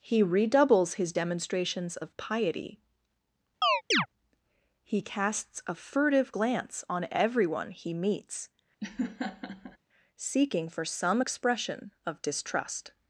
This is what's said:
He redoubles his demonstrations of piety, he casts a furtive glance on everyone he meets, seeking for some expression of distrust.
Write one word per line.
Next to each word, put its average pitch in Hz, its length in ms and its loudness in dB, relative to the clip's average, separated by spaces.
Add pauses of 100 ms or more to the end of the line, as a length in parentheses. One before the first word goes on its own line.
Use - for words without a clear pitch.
He 220 200 4
redoubles 208 720 6
his 170 180 -2
demonstrations 175 840 -2
of - 200 -10
piety, 202 600 -4 (2000)
he 202 140 0
casts - 640 -4
a 175 80 -4
furtive 277 580 2
glance 214 600 -2
on 175 200 -2
everyone 185 640 0
he 170 220 -8
meets, - 560 -4 (1700)
seeking 262 520 0
for 160 160 -6
some 185 360 0
expression - 720 -2 (140)
of 170 160 -6
distrust. - 720 -6 (180)